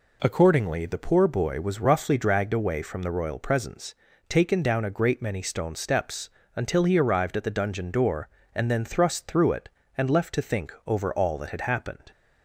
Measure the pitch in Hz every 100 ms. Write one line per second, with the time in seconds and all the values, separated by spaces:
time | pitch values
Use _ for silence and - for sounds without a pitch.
0 | _ _ 127 - 180 151 98 80 85 -
1 | - 175 190 101 78 69 98 101 120 156
2 | - 135 107 98 101 117 104 78 78 98
3 | 90 87 80 67 - 135 87 - - -
4 | _ _ _ 165 175 190 131 117 107 104
5 | 113 127 117 95 - - 82 78 - 131
6 | - - - _ _ - 123 175 180 180
7 | 127 92 92 107 110 104 101 95 90 110
8 | 120 78 76 _ _ - 117 117 113 -
9 | 175 - - 165 147 67 - _ _ -
10 | 131 160 170 - - 113 76 - - 107
11 | 98 - 90 76 73 - - 123 - -
12 | - _ _ _